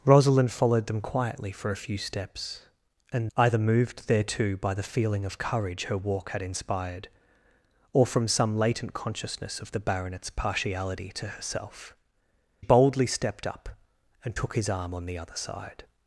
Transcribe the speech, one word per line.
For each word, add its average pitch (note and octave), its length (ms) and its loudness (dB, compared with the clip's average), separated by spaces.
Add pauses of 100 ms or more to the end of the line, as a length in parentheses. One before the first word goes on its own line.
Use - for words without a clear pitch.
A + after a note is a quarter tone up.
Rosalind C3+ 480 8
followed A#2 360 2
them A2 120 -2
quietly A2 520 -4
for - 180 -6
a G2 60 -2
few G2+ 220 -6
steps; - 640 -8 (520)
and A2+ 240 -2
either A#2+ 200 6
moved A2+ 440 2
thereto G#2 560 0
by G2 160 -2
the G2 100 -4
feeling G#2 400 0
of F#2+ 140 -6
courage F#2+ 480 -4
her A2 100 -2
walk G2 360 -2
had G2 100 -4
inspired, F#2 680 -6 (880)
or B2+ 120 8
from A#2 220 0
some A2 300 2
latent A2+ 340 0
consciousness - 680 -8
of - 100 -12
the G#2+ 80 -4
baronet's F#2 500 -4
partiality F#2+ 840 -4
to - 140 -8
herself, - 680 -10 (640)
boldly C3 460 6
stepped - 400 -4
up - 240 -8 (540)
and G#2+ 120 -6
took - 220 -4
his G#2+ 140 0
arm F2+ 260 -4
on F2 100 -6
the F2+ 140 -6
other - 160 -12
side. - 480 -10 (240)